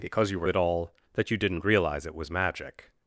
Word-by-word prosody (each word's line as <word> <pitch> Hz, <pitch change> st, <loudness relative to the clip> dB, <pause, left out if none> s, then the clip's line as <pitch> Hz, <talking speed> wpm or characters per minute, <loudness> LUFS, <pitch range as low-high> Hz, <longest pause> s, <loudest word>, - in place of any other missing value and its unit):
"Because 110 Hz, -2 st, 0 dB
you 95 Hz, -, -3 dB
were 85 Hz, -, -2 dB
it 90 Hz, -, +2 dB
all 85 Hz, -2 st, +1 dB, 0.2 s
that -, -, -1 dB
you 110 Hz, -, +3 dB
didn't 95 Hz, -5 st, -1 dB
realize -, -, +3 dB
it -, -, -9 dB
was 80 Hz, 0 st, -9 dB
magic. 90 Hz, 0 st, -3 dB
90 Hz, 235 wpm, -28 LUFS, 85-100 Hz, 0.2 s, you